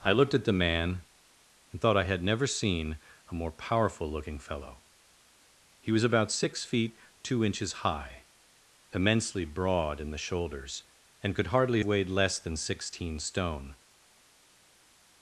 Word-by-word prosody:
I - - +6
looked 140 0 +5
at 140 - +3
the 115 - +4
man, 90 0 +2 0.7
and - - -10
thought 110 -3 +5
I 95 - +4
had 95 -2 -1
never 110 +8 +2
seen 85 -10 0 0.3
a - - -8
more 85 -1 -4
powerful 100 -2 0
looking 75 -1 -7
fellow; - - -11 1.0
he - - -4
was 110 0 +4
about 115 -4 +4
six - - 0
feet 115 -2 0 0.3
two 120 -4 +1
inches 100 -3 -3
high, - - -3 0.7
immensely 105 0 +2
broad 80 -2 -1
in 75 - -7
the 75 - -8
shoulders, 75 -5 -5 0.4
and - - -1
could - - -1
hardly 130 -3 +5
weighed 100 -2 +2
less 95 0 +2
than 85 -4 -6
sixteen 80 0 -5
stone. 75 -5 -4
95 Hz, 145 wpm, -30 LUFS, 80-110 Hz, 1.0 s, I